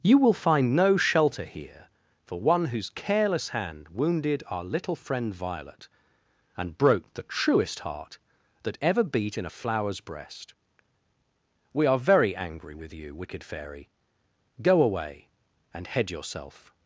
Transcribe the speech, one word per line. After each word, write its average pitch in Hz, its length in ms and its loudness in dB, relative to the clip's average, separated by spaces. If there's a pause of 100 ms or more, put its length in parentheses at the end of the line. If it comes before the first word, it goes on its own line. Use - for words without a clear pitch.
You 226 140 8
will 254 160 6
find 139 420 2
no 196 220 6
shelter 151 480 2
here 71 420 -14 (380)
for 90 140 -8
one 165 280 2
whose 113 220 -4
careless 202 600 -2
hand 80 420 -8
wounded 147 600 0
our 90 120 -4
little 101 320 -4
friend 120 400 -4
Violet, 87 540 -8 (680)
and 90 200 -6
broke 127 380 4
the - 80 -8
truest - 580 0
heart 76 380 -10 (440)
that 104 180 -6
ever 190 220 2
beat 113 360 -2
in 92 80 -6
a 80 40 -6
flower's 107 520 -4
breast. - 540 -16 (1160)
We 147 140 2
are 131 120 4
very 127 360 6
angry 80 400 -8
with 78 180 -12
you, 76 220 -12
wicked 87 300 -10
Fairy; 73 440 -12 (720)
go 170 220 4
away 82 460 -2 (440)
and 87 140 -10
head 104 240 -2
yourself." 73 640 -12 (120)